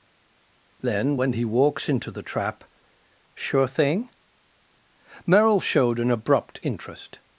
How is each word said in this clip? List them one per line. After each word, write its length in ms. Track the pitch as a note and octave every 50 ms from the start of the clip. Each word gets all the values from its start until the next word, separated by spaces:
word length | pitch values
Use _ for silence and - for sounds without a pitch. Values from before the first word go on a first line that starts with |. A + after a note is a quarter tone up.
| _ _ _ _ _ _ _ _ _ _ _ _ _ _ _ _
Then 360 | - B2 G#2+ G2+ A2+ C#3+ D3
when 160 | C3 B2+ C3+ A2
he 100 | A2 A#2+
walks 460 | A2 G#2+ A#2+ C#3 D3 D3 - - -
into 200 | C#3 A2+ - A#2
the 140 | F#2+ G#2 G2
trap 400 | - - A2 G2 G#2 - _ - _ _ _ _ _ _ _ _ _ _ _ _ _ _
"Sure 320 | - - - - C#3 C3+
thing," 460 | C3 - - - C#3 D#3+ G3+ B3+ - _ _ _ _ _ _ _ _ _ _ _ _ _ _ _ _ _ _ _ - - - -
Merrill 340 | - F3 G#3 A3 A3 G#3+ F#3+
showed 380 | - - - D3+ B2+ A#2+ A#2 A#2
an 140 | A#2+ B2
abrupt 480 | B2 A2 - - C#3+ B2 - - _ - -
interest. 580 | D3 G#2+ - - - E2 - - - - - _ _ _